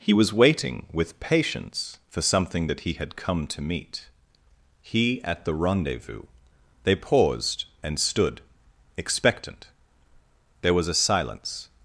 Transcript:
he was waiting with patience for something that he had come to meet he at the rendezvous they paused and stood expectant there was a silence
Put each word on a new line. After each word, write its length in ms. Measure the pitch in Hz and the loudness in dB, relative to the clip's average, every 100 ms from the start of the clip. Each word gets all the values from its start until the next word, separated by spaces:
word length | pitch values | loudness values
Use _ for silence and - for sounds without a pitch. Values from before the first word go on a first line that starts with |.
he 100 | - | 6
was 200 | 202 107 | 6 6
waiting 540 | 104 131 156 65 55 - | 6 6 6 -4 -8 -4
with 280 | 80 82 - | -2 -2 -4
patience 800 | - 165 147 - - - - - _ | 0 0 0 -6 -10 -10 -10 -14 _
for 140 | - | -4
something 460 | - 98 87 87 80 | 0 2 0 -2 -2
that 160 | - | -2
he 120 | 87 | -4
had 220 | 80 73 - | -6 -8 -6
come 320 | - 90 73 | -4 -2 -4
to 120 | - | -6
meet 460 | 73 85 - - - _ _ _ _ _ _ _ | -4 -6 -8 -16 -18 _ _ _ _ _ _ _
he 400 | - 113 120 123 | -2 2 2 0
at 200 | 87 85 | -4 -4
the 120 | - 78 | -4 0
rendezvous 680 | 87 98 71 60 - 55 - - _ _ _ _ | 0 0 -2 -6 -10 -14 -16 -20 _ _ _ _
they 100 | - | 0
paused 720 | 98 - 139 82 60 - - - _ | 0 2 4 4 0 -6 -6 -10 _
and 160 | 78 73 | -6 -4
stood 440 | - - 82 - - _ _ _ _ - | -2 0 0 -2 -20 _ _ _ _ -10
expectant 720 | - - 123 - - - - _ _ _ _ - _ _ _ _ | -6 2 2 0 -14 -18 -20 _ _ _ _ -20 _ _ _ _
there 140 | 90 | 2
was 140 | 87 82 | 4 2
a 60 | |
silence 760 | 80 - 98 64 50 - - - _ | 0 2 0 0 -8 -12 -12 -16 _